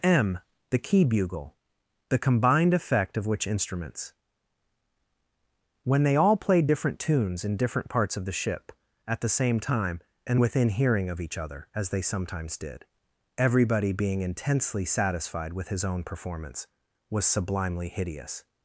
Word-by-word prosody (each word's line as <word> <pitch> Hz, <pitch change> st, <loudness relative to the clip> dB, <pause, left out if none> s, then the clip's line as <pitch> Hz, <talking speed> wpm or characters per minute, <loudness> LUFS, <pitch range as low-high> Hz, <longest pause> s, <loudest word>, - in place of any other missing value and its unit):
M) 125 Hz, -, +4 dB, 0.3 s
the 125 Hz, -, +3 dB
key 195 Hz, +7 st, +4 dB
bugle: 90 Hz, -, -1 dB, 0.5 s
the 130 Hz, -, +3 dB
combined 130 Hz, +8 st, +5 dB
effect 120 Hz, -, +1 dB
of 110 Hz, -1 st, -2 dB
which 110 Hz, -1 st, 0 dB
instruments, 90 Hz, -, -4 dB, 1.7 s
when 140 Hz, +3 st, +3 dB
they 145 Hz, -1 st, +4 dB
all 195 Hz, +8 st, +6 dB
played 185 Hz, -6 st, +3 dB
different 150 Hz, 0 st, 0 dB
tunes 110 Hz, -, 0 dB
in 105 Hz, -1 st, -2 dB
different 120 Hz, +2 st, -2 dB
parts 105 Hz, -5 st, 0 dB
of 100 Hz, -3 st, -6 dB
the 95 Hz, -, -5 dB
ship, 90 Hz, -, -4 dB, 0.4 s
at 115 Hz, -, -1 dB
the 115 Hz, -, -2 dB
same 120 Hz, 0 st, +2 dB
time, 105 Hz, -8 st, -2 dB, 0.2 s
and 125 Hz, 0 st, +2 dB
within 120 Hz, 0 st, +3 dB
hearing 110 Hz, -4 st, +2 dB
of 90 Hz, 0 st, -6 dB
each 85 Hz, -, -6 dB
other, 80 Hz, -2 st, -9 dB
as 105 Hz, -3 st, -2 dB
they 95 Hz, 0 st, -2 dB
sometimes 90 Hz, -4 st, -4 dB
did -, -, -11 dB, 0.5 s
(everybody 120 Hz, -6 st, +3 dB
being 95 Hz, 0 st, -1 dB
intensely 105 Hz, +3 st, -1 dB
satisfied 85 Hz, -3 st, -2 dB
with 95 Hz, -2 st, -7 dB
his 95 Hz, 0 st, -2 dB
own 90 Hz, -2 st, -3 dB
performance), 80 Hz, -4 st, -9 dB, 0.4 s
was 105 Hz, -2 st, -1 dB
sublimely 95 Hz, -3 st, 0 dB
hideous. 85 Hz, -6 st, -7 dB
105 Hz, 150 wpm, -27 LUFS, 90-125 Hz, 1.7 s, all